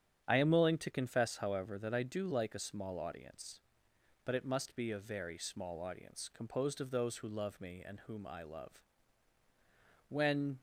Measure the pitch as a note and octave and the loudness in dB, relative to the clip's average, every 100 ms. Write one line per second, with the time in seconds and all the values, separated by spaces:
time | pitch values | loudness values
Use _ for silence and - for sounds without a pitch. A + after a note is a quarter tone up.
0 | _ _ - B2+ D3+ E3 D#3+ E3 - - | _ _ 4 6 8 8 8 4 0 -2
1 | C3 B2+ A#2 - G#2 G2 F#2+ G2 A2 A#2+ | 2 4 2 2 0 0 -2 -4 0 0
2 | B2+ F3+ F#3+ C3+ A2 G2+ - G#2 F#2+ F2 | 0 -2 0 0 0 -2 -6 -4 -4 -2
3 | E2 - B1+ - - - _ _ _ _ | -4 -6 -14 -14 -14 -14 _ _ _ _
4 | _ _ - B2 B2+ C3 - - A#2 G#2 | _ _ -2 -2 0 -2 -2 -2 -2 -2
5 | G2+ G#2 E2+ E2 - - F2 E2 F2+ F2+ | -4 -4 -4 -6 -6 -4 -6 -4 -6 -6
6 | - - - - A#2 - C#3+ - C3+ B2 | -10 -10 -10 -8 -4 0 0 -2 -2 0
7 | A#2+ A#2 A2+ G#2+ G#2 - F#2 F2+ E2+ G#2 | 0 -2 -6 -2 -4 -6 -12 -10 -10 -12
8 | - G#2+ F2 F2 D#2+ D#2 - - _ _ | -10 -8 -8 -8 -8 -10 -10 -16 _ _
9 | _ _ _ _ _ _ _ _ - - | _ _ _ _ _ _ _ _ -20 -20
10 | _ C3+ D3 C#3+ C#3+ C3 | _ 2 4 4 2 0